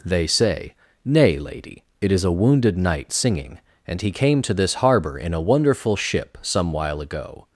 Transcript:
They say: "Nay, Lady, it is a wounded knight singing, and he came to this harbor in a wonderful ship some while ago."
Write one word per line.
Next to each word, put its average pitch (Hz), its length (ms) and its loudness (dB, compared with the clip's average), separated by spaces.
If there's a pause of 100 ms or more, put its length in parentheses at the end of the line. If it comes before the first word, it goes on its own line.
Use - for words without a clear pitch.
They 87 220 0
say: - 480 0 (320)
"Nay, 127 320 4
Lady, - 460 -14 (160)
it 98 120 2
is 92 120 2
a 92 80 2
wounded 113 440 4
knight 87 380 -2
singing, 90 460 -2 (260)
and 90 160 -6
he 104 100 -2
came 139 300 2
to 110 120 -2
this 95 280 0
harbor 104 340 2
in 80 160 -6
a 82 160 -2
wonderful 135 480 2
ship - 460 -4
some 87 320 -2
while 76 280 -4
ago." - 440 -10 (100)